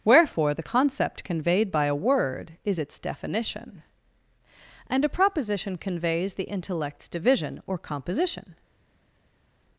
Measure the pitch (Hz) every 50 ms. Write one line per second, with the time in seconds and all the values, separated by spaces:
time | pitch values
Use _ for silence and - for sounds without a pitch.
0 | _ 214 240 311 330 - - 170 151 147 151 - 151 - - 247 285 277 - -
1 | 165 - - - - - 175 160 143 170 175 196 220 190 165 151 147 147 143 143
2 | 170 240 277 247 156 131 131 - - 160 160 - _ 208 190 165 147 - - -
3 | - 147 135 - - 156 160 220 226 - - - - - 202 156 - _ _ _
4 | _ _ _ _ _ _ _ _ _ _ _ - - - - - - - 247 269
5 | 269 285 - - 381 403 392 339 240 202 208 190 - 208 185 170 - 196 180 170
6 | 165 170 165 170 180 202 - - 185 - 202 190 170 - 185 165 151 143 - _
7 | - - - 170 165 233 269 196 160 135 139 147 - - 190 170 - - 151 139
8 | - - 185 247 370 - - - - - 165 _ _ _ _ _ _ _ _ _
9 | _ _ _ _ _ _ _ _ _ _ _ _ _ _ _